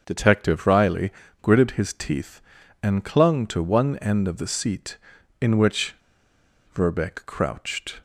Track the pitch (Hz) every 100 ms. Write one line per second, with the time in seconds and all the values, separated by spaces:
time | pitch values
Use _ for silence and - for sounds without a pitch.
0 | - - 107 104 - 82 - 98 101 87
1 | 92 - - _ - 113 123 - 101 -
2 | - 69 - - _ - _ _ 101 98
3 | - 147 165 151 110 85 82 110 139 139
4 | 104 104 92 85 82 - 117 92 - -
5 | - - _ _ 117 110 107 - - -
6 | _ _ _ _ _ _ _ - 87 85
7 | 80 - - - 71 - - - - -